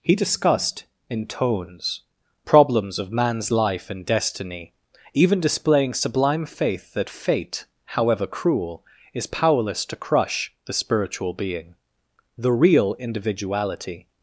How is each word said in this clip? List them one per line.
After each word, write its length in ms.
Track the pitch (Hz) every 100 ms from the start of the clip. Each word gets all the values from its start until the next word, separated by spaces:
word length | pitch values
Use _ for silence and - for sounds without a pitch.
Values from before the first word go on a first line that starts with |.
He 140 | -
discussed 680 | 165 202 - 185 127 - - - _ _
in 180 | 113 107
tones 720 | - 127 101 87 87 - - _ _ _ _
problems 540 | - 151 139 117 98 101
of 120 | 95
man's 400 | 117 120 113 104
life 380 | 113 107 92 -
and 160 | 95
destiny, 680 | 90 110 - - 92 87 85 _ _ _ -
even 260 | 139 180 196
displaying 540 | 156 - 156 147 135
sublime 520 | 127 135 131 139 156
faith 480 | 160 - 139 92 -
that 160 | 107 95
Fate, 560 | - - 127 85 - - _
however 420 | - - 117 104 98
cruel, 560 | - 175 131 85 85 _ _ _
is 140 | 127 -
powerless 580 | - 165 139 107 92
to 120 | - -
crush 560 | - 143 101 - - _ -
the 60 |
spiritual 600 | 98 - 113 95 - 92
being, 420 | 87 98 85 82 87 _ _ _ _ _ -
the 160 | 123
real 420 | 120 170 151 101 104
individuality. 1080 | 120 110 104 98 98 101 104 87 - 85 _ _